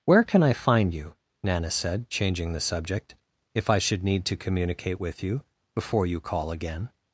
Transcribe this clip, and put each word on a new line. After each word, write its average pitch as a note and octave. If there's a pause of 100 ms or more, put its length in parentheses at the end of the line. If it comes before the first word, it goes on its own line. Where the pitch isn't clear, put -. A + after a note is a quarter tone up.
"Where G3+
can G3
I C#3+
find G#2+
you," D#2 (300)
Nana F2
said, F#2
changing F2
the E2
subject, E2+ (400)
"if -
I G#2+
should F#2
need G2
to F#2+
communicate F2+
with E2+
you, G#2+ (320)
before A2
you F2
call D#2+
again?" E2 (260)